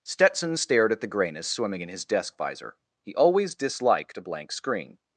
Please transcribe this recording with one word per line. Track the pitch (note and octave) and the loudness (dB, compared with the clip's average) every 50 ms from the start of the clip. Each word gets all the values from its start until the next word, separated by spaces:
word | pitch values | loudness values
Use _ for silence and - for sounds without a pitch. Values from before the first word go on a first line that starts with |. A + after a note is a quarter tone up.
| _ | _
Stetson | - - - F#3 F#3+ - - F3 E3 E3 | -14 2 4 4 4 4 2 -4 -2 -2
stared | D#3 - - C3+ A#2 A2 G#2+ A2 | -2 0 4 4 6 6 4 2
at | - | 0
the | - | -2
grayness | G#2 G2+ G#2 F#2+ E2+ D#2 D#2 E2+ | -4 0 0 0 0 -2 -8 -8
swimming | - - - A#2 G2+ G2 F2+ | -8 -4 -4 -4 -4 -4 -6
in | F2 F2 | -8 -10
his | F#2 F#2 - | -10 -12 -4
desk | - G#2+ F#2+ F2 - _ | -2 -2 -2 -2 -4 _
visor. | _ D2+ C#2+ C#2 - - G#1+ _ _ _ _ _ _ _ | _ -6 -6 -6 -10 -14 -18 _ _ _ _ _ _ _
He | - - | -8 2
always | - C#3+ F3 F3+ G3+ G3+ F3 - | 4 4 6 6 4 0 -2 -6
disliked | - C3+ C3 - - B2 A#2+ G#2 D#2 D#2 - - | -6 -6 -6 -4 0 2 2 2 2 0 -10 -14
a | - | -14
blank | F2 F2+ E2 D2+ D2+ - | -10 -8 -10 -10 -8 -12
screen. | - - - C3+ A#2+ F#2+ C#2 B1+ - _ _ _ _ | -14 -10 -6 -6 -6 -6 -6 -12 -20 _ _ _ _